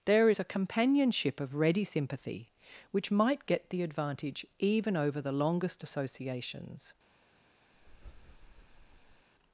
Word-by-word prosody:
"There 220 Hz, +2 st, +7 dB
is 210 Hz, -2 st, +4 dB
a 190 Hz, -, -2 dB
companionship 215 Hz, -, +2 dB
of 140 Hz, 0 st, -6 dB
ready 165 Hz, +7 st, +3 dB
sympathy, 140 Hz, -, -6 dB, 0.4 s
which 200 Hz, +2 st, -1 dB
might 240 Hz, +8 st, +3 dB
get 175 Hz, -, -1 dB
the 180 Hz, -1 st, -2 dB
advantage 145 Hz, -3 st, -5 dB
even 215 Hz, +1 st, +2 dB
over 145 Hz, -1 st, 0 dB
the 140 Hz, -1 st, -4 dB
longest 165 Hz, +5 st, 0 dB
associations." 130 Hz, -3 st, -7 dB
165 Hz, 105 wpm, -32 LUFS, 145-205 Hz, 0.4 s, There